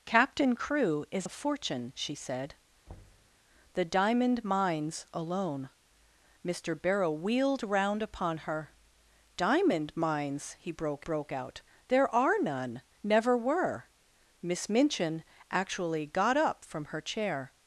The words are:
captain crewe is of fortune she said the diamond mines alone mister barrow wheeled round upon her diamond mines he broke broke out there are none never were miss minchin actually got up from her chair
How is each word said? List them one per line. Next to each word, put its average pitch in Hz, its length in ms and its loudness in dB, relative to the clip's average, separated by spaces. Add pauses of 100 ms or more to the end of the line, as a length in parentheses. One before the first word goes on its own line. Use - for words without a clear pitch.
captain 247 500 4
crewe 202 560 0
is 185 160 -4
of 180 80 -8
fortune 143 640 -4
she - 220 -8
said 135 400 -8 (1200)
the 180 100 2
diamond 233 580 2
mines 180 720 0
alone 165 560 -4 (760)
mister 175 320 -4
barrow 180 380 0
wheeled 254 500 0
round 202 400 0
upon 170 360 -4
her 156 340 -6 (640)
diamond 196 580 2
mines 147 640 -2
he 175 140 -8
broke 151 320 -4
broke 156 320 -4
out 131 320 -8 (240)
there 262 260 4
are 294 260 4
none 131 440 -2 (220)
never 220 320 4
were 240 500 0 (540)
miss 175 280 -4
minchin 196 540 2 (260)
actually 165 580 -2
got 208 300 2
up - 280 0
from 151 220 -8
her 156 140 -6
chair 160 520 -4 (140)